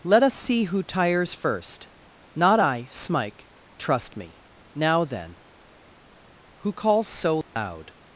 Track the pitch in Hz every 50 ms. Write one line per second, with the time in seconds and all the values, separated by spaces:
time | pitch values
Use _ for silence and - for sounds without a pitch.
0 | - - 202 233 269 269 - - - - 240 233 220 165 180 196 180 - - 185
1 | 175 175 175 175 180 170 - - - 147 110 90 - - - - - - - -
2 | - - - - - - - 151 175 185 214 220 190 143 127 120 123 - - -
3 | - - 170 139 110 107 - - - - - - - - - - - - 139 120
4 | - - - 110 90 82 - - - - - - - - - 143 156 160 165 170
5 | 170 139 127 95 82 82 85 - - - - - - - - - - - - -
6 | - - - - - - - - - - - - - 202 - - - 220 208 220
7 | 220 - - - - 165 160 160 - - - 113 107 95 85 80 80 - - -
8 | - - -